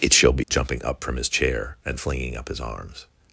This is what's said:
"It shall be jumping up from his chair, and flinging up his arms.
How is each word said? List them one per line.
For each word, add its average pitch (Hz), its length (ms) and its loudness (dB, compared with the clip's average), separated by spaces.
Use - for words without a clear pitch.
"It - 120 4
shall 64 200 8
be 65 140 0
jumping 62 360 0
up 67 200 -4
from 64 120 -4
his 62 120 -4
chair, 64 560 -2
and - 160 -6
flinging 64 380 -4
up 58 120 -10
his - 120 -6
arms. 53 460 -10